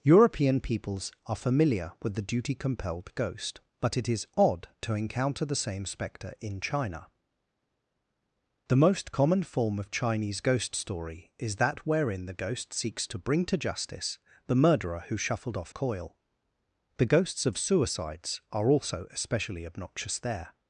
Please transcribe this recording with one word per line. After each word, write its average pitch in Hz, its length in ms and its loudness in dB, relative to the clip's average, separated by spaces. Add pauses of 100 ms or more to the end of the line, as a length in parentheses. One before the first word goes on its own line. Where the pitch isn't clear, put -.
European 143 580 6
peoples 101 500 -4 (160)
are 110 80 0
familiar 123 560 2 (100)
with 107 140 -4
the 110 80 -4
duty 117 320 -4
compelled 95 580 -4
ghost; - 460 -6 (200)
but - 160 0
it 120 140 0
is 113 160 -2 (100)
odd 120 320 2 (140)
to 113 140 -2
encounter 127 500 -2
the 139 160 -4
same 98 240 -6
spectre - 540 -8
in 101 200 -6
China. 107 460 -4 (1600)
The 131 140 6
most 180 320 4
common 170 320 2
form 110 340 -2
of 101 140 -6
Chinese 107 480 -2
ghost 127 340 0
story 82 640 -8
is 107 200 -4
that 127 280 0
wherein 123 420 0
the 92 120 -10
ghost 101 340 -6
seeks - 340 -6
to - 120 -8
bring 156 280 0
to 190 100 0
justice - 640 -6 (280)
the 123 80 2
murderer 120 540 4
who 110 80 -4
shuffled 110 400 -4
off - 180 -8
coil. 98 480 -6 (800)
The 120 100 4
ghosts - 380 2
of 107 100 0
suicides - 840 -2 (100)
are 110 160 2
also 113 400 0
especially 95 560 -4
obnoxious - 540 -8
there. 104 340 -6 (160)